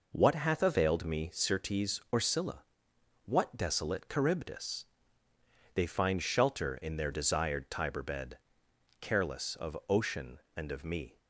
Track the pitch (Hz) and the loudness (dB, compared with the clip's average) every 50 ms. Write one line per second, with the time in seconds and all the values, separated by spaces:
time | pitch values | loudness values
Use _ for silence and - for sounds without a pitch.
0 | _ _ - - 85 135 160 156 143 160 156 - 185 190 - 98 80 78 80 82 | _ _ 4 6 6 6 6 4 0 0 2 4 2 2 4 4 4 4 4 2
1 | - 80 80 78 80 - - - - - 98 95 - - 101 98 101 98 - - | 0 -2 -2 -2 -2 -4 -4 -4 0 0 0 0 0 -2 -2 0 0 -2 -4 -6
2 | - _ - 113 - - - 160 185 156 - - - _ _ _ _ _ _ _ | -4 _ 0 0 2 2 0 0 -2 -4 -8 -10 -16 _ _ _ _ _ _ _
3 | _ _ _ _ _ - 113 170 - - - 110 92 82 - - 82 78 90 - | _ _ _ _ _ 0 2 2 2 0 -4 -4 -2 -2 0 -2 0 -2 -2 -4
4 | - _ - 151 135 151 185 170 - - - - - - - - - _ _ _ | -4 _ 0 2 2 2 2 0 -4 -8 -10 -10 -8 -10 -10 -10 -12 _ _ _
5 | _ _ _ _ _ _ _ _ _ _ _ _ - - _ - 87 85 - - | _ _ _ _ _ _ _ _ _ _ _ _ -20 -4 _ 0 0 0 2 2
6 | 95 95 95 90 - - - - 123 139 - - - 69 65 - - 80 80 78 | 2 2 2 0 -2 0 4 4 4 4 4 -2 -4 -4 -4 -4 -6 -6 -4 -2
7 | 76 73 69 73 76 - 85 78 82 80 73 71 69 _ - - 80 76 - 71 | -2 -2 -2 0 0 0 2 2 0 0 -2 -4 -6 _ -6 -4 -4 -4 -4 -6
8 | 65 71 71 69 65 64 - - _ _ _ _ _ _ _ _ _ _ _ _ | -6 -4 -6 -6 -6 -8 -12 -18 _ _ _ _ _ _ _ _ _ _ _ _
9 | - - 113 101 92 78 65 - - - - - - 82 76 - _ - 98 110 | -6 0 0 0 0 0 -4 -6 -8 -10 -8 -6 -6 -6 -6 -8 _ 2 4 4
10 | 113 - - 80 67 60 64 - _ _ _ - 78 73 71 65 - 82 85 85 | 4 2 -4 -6 -8 -8 -14 -18 _ _ _ -8 -6 -6 -6 -6 -4 -4 -4 -4
11 | 67 55 - _ _ | -4 -8 -14 _ _